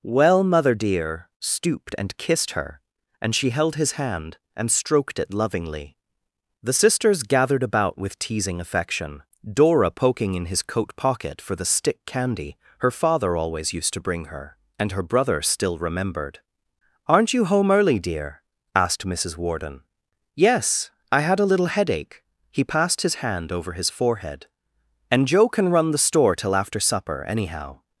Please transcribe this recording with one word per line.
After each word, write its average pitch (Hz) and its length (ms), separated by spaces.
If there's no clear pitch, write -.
"Well, 156 400
mother, 165 300
dear!" 90 560
stooped - 580
and 101 200
kissed - 340
her, 71 300
and 113 140
she 131 160
held 151 240
his 151 180
hand 85 440
and 113 160
stroked - 480
it 95 140
lovingly. 85 640
The 123 100
sisters 208 500
gathered 131 400
about 104 340
with 98 220
teasing 98 400
affection, 85 640
Dora 143 400
poking 120 420
in 87 120
his 90 160
coat - 340
pocket 120 460
for - 140
the 87 100
stick - 400
candy 120 520
her 127 120
father 151 440
always 80 380
used 85 200
to 90 80
bring 85 240
her, 73 320
and 104 120
her 95 120
brother 117 380
still 87 360
remembered. 82 640
"Aren't 196 260
you 247 120
home 196 260
early, 196 280
dear?" 76 420
asked 92 300
Missus 87 320
Warden. 80 460
"Yes; - 540
I 139 100
had 175 180
a 208 60
little 185 220
headache" 156 560
he 139 120
passed 160 380
his 170 140
hand 92 360
over 87 220
his 87 160
forehead 98 580
"and 127 160
Joe 185 200
can 190 220
run 160 220
the 147 140
store 117 300
till 98 200
after 98 240
supper, 82 480
anyhow." 80 540